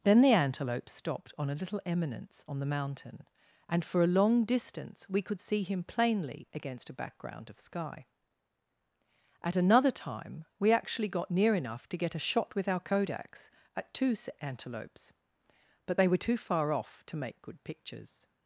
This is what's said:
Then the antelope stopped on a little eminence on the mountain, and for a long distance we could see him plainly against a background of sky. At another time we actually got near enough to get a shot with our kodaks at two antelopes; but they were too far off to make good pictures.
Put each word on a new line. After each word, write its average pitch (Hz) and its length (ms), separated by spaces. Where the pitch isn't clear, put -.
Then 208 180
the 269 120
antelope 131 560
stopped - 480
on 143 120
a 143 60
little 190 300
eminence 170 640
on 139 120
the 139 60
mountain, 139 580
and 170 160
for 175 180
a 170 40
long 208 380
distance - 640
we 196 140
could 196 180
see 214 240
him 180 200
plainly 214 720
against 131 360
a 131 100
background 113 500
of 104 100
sky. - 460
At 170 120
another 220 360
time 131 540
we 208 120
actually - 360
got 175 240
near 202 220
enough 123 360
to 180 80
get 165 180
a 156 40
shot - 360
with 196 120
our 185 120
kodaks - 720
at - 180
two 262 220
antelopes; 123 720
but 185 140
they 190 100
were 180 100
too 233 220
far 156 360
off - 340
to 165 100
make 135 260
good - 220
pictures. - 640